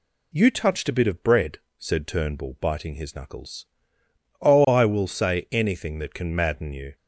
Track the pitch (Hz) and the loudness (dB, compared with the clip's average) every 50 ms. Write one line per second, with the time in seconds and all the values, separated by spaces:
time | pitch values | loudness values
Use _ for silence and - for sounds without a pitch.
0 | _ _ _ _ _ _ - 151 208 254 - - - 202 185 - - - 123 127 | _ _ _ _ _ _ 0 4 4 4 4 4 0 0 0 0 -6 -2 0 2
1 | 123 107 87 - _ 113 120 113 92 76 - - _ _ _ _ - - 85 80 | 2 2 0 0 _ 4 4 4 4 -2 -8 -14 _ _ _ _ -4 -2 -2 -2
2 | 76 - - 87 78 76 73 69 69 65 65 _ - 82 76 73 - 80 73 76 | -2 -2 -2 -2 -2 -2 -4 -6 -8 -10 -8 _ -4 -4 -2 -4 -8 -10 -10 -10
3 | 80 76 - 69 65 - - 62 - - - - - _ _ _ _ _ _ _ | -12 -10 -10 -14 -14 -12 -14 -16 -14 -14 -18 -18 -18 _ _ _ _ _ _ _
4 | _ _ _ _ _ _ _ _ - 151 143 147 143 131 123 127 120 107 104 104 | _ _ _ _ _ _ _ _ 4 6 6 6 6 6 6 4 4 4 2 0
5 | 98 90 - - 110 92 90 90 - _ - 113 110 104 92 - - 80 76 78 | -2 -4 -2 -2 0 0 0 -2 -4 _ -2 -2 -2 -2 -4 -4 -6 -8 -6 -6
6 | 76 - _ - 87 82 82 87 85 80 76 69 80 76 71 67 67 69 67 _ | -8 -10 _ -8 -6 -4 -2 0 -2 -2 -2 -4 -8 -10 -8 -10 -12 -14 -16 _
7 | _ | _